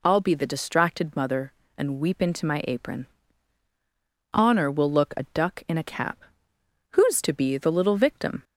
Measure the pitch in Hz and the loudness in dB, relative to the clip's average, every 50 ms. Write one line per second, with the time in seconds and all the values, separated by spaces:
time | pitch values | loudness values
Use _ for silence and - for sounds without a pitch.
0 | _ 175 196 202 190 190 160 143 139 - 147 135 - - - 165 170 170 _ - | _ 4 2 4 2 2 0 0 0 -4 -4 -8 -8 0 2 2 2 2 _ -4
1 | 175 156 - 147 135 127 131 131 135 135 _ _ _ _ _ - 147 143 139 135 | -8 -6 -4 -4 -2 -2 -2 -4 -4 -8 _ _ _ _ _ -6 -4 -4 -2 -2
2 | 151 175 185 - 185 175 170 - - 156 147 147 - - 127 120 - - 131 135 | -2 -2 0 0 -2 -2 -2 -2 -2 -2 -2 -2 -4 -4 -6 -6 -8 -10 -10 -10
3 | - _ _ _ _ _ _ _ _ _ _ _ _ _ _ _ _ _ _ _ | -10 _ _ _ _ _ _ _ _ _ _ _ _ _ _ _ _ _ _ _
4 | _ _ _ _ _ _ - - 220 233 240 202 151 143 143 151 147 147 147 147 | _ _ _ _ _ _ 2 4 4 4 4 4 2 0 0 0 0 2 4 2
5 | 147 _ - - 147 _ _ 160 160 175 _ - - - 165 165 160 - - - | 2 _ -2 -8 -8 _ _ 0 0 0 _ -8 -6 -4 -4 -4 -4 -6 -6 -6
6 | 123 - - _ - _ _ _ _ _ _ _ _ _ _ _ _ _ - - | -6 -6 -6 _ -18 _ _ _ _ _ _ _ _ _ _ _ _ _ 2 4
7 | 427 508 - - - - 147 - 135 131 135 135 - 160 165 175 185 202 202 202 | 4 4 2 0 -2 -4 -2 -2 -2 -2 -2 0 -2 0 0 2 2 2 2 2
8 | 247 302 _ _ - - - - _ _ _ | 2 0 _ _ -6 -6 -6 -8 _ _ _